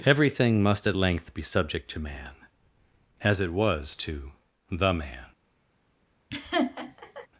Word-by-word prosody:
Everything 130 -6 +5
must 105 +1 +2
at 105 -2 +2
length 90 -3 0
be - - -8
subject - - -1
to - - -7
man, 75 -1 -10 0.9
as 105 -1 +3
it 90 -4 -1
was 85 -6 0
to 70 -5 -6 0.4
The 95 +1 +2
Man. 70 -7 -7
95 Hz, 115 wpm, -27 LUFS, 75-105 Hz, 0.9 s, Everything